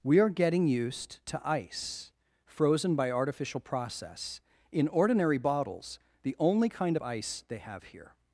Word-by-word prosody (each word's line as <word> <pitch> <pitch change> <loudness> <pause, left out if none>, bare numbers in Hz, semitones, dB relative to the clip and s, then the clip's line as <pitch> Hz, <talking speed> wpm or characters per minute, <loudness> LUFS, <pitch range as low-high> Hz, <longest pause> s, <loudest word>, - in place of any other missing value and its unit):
We 140 +8 +7
are 215 +1 +7
getting 175 -2 +3
used 125 -1 -2
to - - -5
ice - - -4 0.4
frozen 155 +3 +3
by 130 -3 +1
artificial 135 +2 -2
process 120 -2 -7 0.3
in 150 -2 +2
ordinary 170 - +4
bottles 140 - -2 0.2
the 135 - -4
only 210 +9 +4
kind 185 -6 -1
of 155 - -1
ice 115 -4 -5
they - - -8
have - - -13
here. - - -20
150 Hz, 150 wpm, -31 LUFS, 130-175 Hz, 0.4 s, We